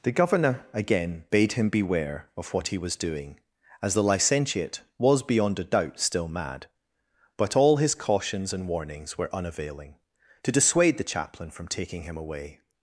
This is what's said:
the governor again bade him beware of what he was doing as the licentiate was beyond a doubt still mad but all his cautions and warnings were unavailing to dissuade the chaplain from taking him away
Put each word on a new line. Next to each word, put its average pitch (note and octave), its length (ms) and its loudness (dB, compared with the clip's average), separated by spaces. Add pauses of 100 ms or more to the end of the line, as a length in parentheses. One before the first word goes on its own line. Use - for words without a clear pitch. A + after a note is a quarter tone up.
the B2+ 80 0
governor E3 600 2
again F2 560 0
bade G#2+ 240 4
him A2 160 2
beware F2 680 0
of - 200 -6
what F#2 140 -2
he G2+ 80 -2
was F2 180 -6
doing C#2+ 440 -6 (440)
as G2+ 100 -2
the G#2 100 4
licentiate G2+ 760 2 (160)
was C3 240 6
beyond G#2 380 2
a F#2 40 -4
doubt F2 360 0
still E2+ 280 0
mad D#2+ 380 -8 (720)
but G#2 180 0
all C#3+ 220 6
his D3 160 2
cautions G2 580 -2
and F#2 160 -6
warnings D#2 520 -6
were E2+ 140 -4
unavailing D2+ 680 -8 (440)
to B2 100 -2
dissuade D3+ 460 4
the - 120 -6
chaplain D#2+ 400 -8
from E2+ 160 -14
taking F2 360 -8
him D#2+ 140 -10
away D2 440 -10 (220)